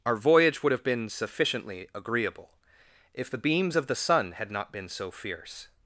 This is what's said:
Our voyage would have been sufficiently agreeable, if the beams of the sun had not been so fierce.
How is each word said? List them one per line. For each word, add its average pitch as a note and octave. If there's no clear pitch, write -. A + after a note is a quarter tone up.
Our A#2+
voyage D#3
would C#3+
have B2+
been A#2+
sufficiently G#2
agreeable, G#2+
if B2+
the B2+
beams D#3+
of D3
the B2
sun A#2
had G2+
not G2+
been F#2+
so F#2+
fierce. -